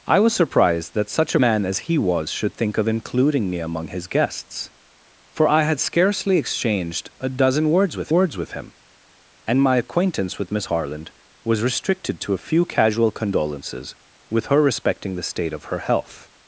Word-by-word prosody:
I - - +5
was 225 +2 +5
surprised 85 - +2
that 105 -1 -1
such 160 +3 0
a - - +5
man 110 -5 +3
as 95 - -3
he 165 - +3
was 90 - 0
should 105 - -2
think 110 -1 -2
of 110 - +2
including 120 0 +1
me 90 - -3
among 80 0 -5
his 90 0 -7
guests, - - -2 0.6
for 155 - +2
I 155 0 +4
had 155 -2 0
scarcely 190 +1 +2
exchanged 95 -8 -2
a 130 - -3
dozen 130 +4 +2
words 180 +1 +2
with - - -4
words 170 - +2
with 85 - -6
him, - - -10 0.7
and 125 +4 +3
my 130 -2 +4
acquaintance 125 - -1
with 100 0 -5
Miss 105 -2 -2
Harland 80 -1 -4 0.3
was 115 -1 0
restricted 185 +10 -1
to 100 - -2
a 95 - -4
few 170 +2 +2
casual 110 -4 +2
condolences 75 -10 -4 0.3
with 115 0 0
her 145 +2 +4
respecting 100 -8 0
the 90 - -7
state 80 -1 -3
of 75 - -9
her - - -4
health. - - -3
115 Hz, 185 wpm, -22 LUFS, 90-150 Hz, 0.7 s, I